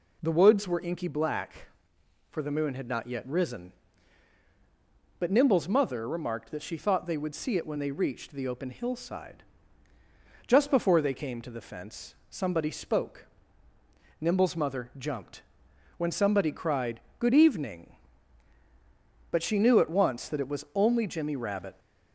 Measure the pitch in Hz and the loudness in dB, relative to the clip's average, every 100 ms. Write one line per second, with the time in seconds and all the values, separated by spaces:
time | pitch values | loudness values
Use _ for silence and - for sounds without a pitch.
0 | _ _ 156 160 202 208 180 175 170 175 | _ _ 0 6 8 6 0 -4 -2 -4
1 | 175 139 156 107 95 - - _ _ _ | -4 -2 -2 -2 -4 -12 -20 _ _ _
2 | _ _ _ - 147 147 156 131 123 117 | _ _ _ -6 -4 -2 -2 -4 -4 -6
3 | 120 123 127 160 165 110 90 _ _ _ | -4 -8 -2 -2 0 -4 -12 _ _ _
4 | _ _ _ _ _ _ _ _ _ _ | _ _ _ _ _ _ _ _ _ _
5 | _ _ 170 202 277 185 147 240 254 123 | _ _ 2 4 6 4 4 0 2 -2
6 | 117 170 139 113 - 151 - 160 208 190 | -4 -4 -2 -4 -6 -10 -8 -4 0 0
7 | 175 156 151 - - 196 - 151 143 147 | 0 -4 -4 -6 -2 -2 -2 -4 -4 -2
8 | 170 123 - 139 131 123 131 120 240 247 | -4 -4 -12 -6 -6 -4 -8 -6 -6 -6
9 | - 90 76 - - _ _ _ _ _ | -8 -12 -12 -20 -20 _ _ _ _ _
10 | _ _ - - - 262 285 262 - 170 | _ _ -20 -18 4 4 6 2 4 4
11 | 143 135 143 120 120 117 - 95 98 - | 4 -2 -6 -6 -8 -12 -12 -12 -12 -14
12 | - - _ - 185 165 151 - - 202 | -18 -20 _ -6 -2 0 -2 -8 -2 -2
13 | - - - _ _ _ - _ _ _ | -2 -12 -20 _ _ _ -20 _ _ _
14 | _ _ 160 185 185 165 143 127 120 139 | _ _ -2 2 2 2 -2 -2 -8 -8
15 | 135 117 90 - _ _ _ _ - - | -8 -8 -10 -20 _ _ _ _ -20 -6
16 | 170 - 202 202 160 - 165 139 123 113 | -4 0 2 2 0 -2 -2 0 -2 -6
17 | - - 240 277 320 208 123 85 - - | -14 -2 4 8 6 4 -6 -8 -16 -20
18 | - _ _ - _ _ _ - - _ | -20 _ _ -20 _ _ _ -20 -20 _
19 | _ _ - 170 - 208 226 233 165 175 | _ _ -4 -4 0 2 6 6 4 2
20 | 165 120 - 147 135 143 - 202 214 240 | 2 0 -6 -4 -4 -6 -6 0 2 2
21 | 208 165 151 139 113 98 95 - _ _ | -2 -4 -4 -4 -4 -6 -8 -14 _ _
22 | _ | _